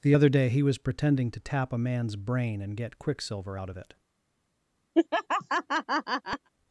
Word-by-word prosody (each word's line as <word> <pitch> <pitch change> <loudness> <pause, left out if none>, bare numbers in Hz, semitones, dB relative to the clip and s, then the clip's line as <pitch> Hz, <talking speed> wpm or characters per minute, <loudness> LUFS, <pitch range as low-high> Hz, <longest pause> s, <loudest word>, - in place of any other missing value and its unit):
The 145 0 +8
other 145 0 +9
day 135 -2 +5
he 140 +4 +3
was 140 -5 +3
pretending 135 -2 +1
to 115 - -11
tap 130 +2 -2
a 120 - -1
man's 120 -3 -1
brain 110 0 -2
and 105 +1 -7
get 115 -2 -8
quicksilver 100 -9 -5
out 95 0 -8
of 95 - -11
it." 90 - -16
120 Hz, 150 wpm, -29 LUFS, 105-135 Hz, -, other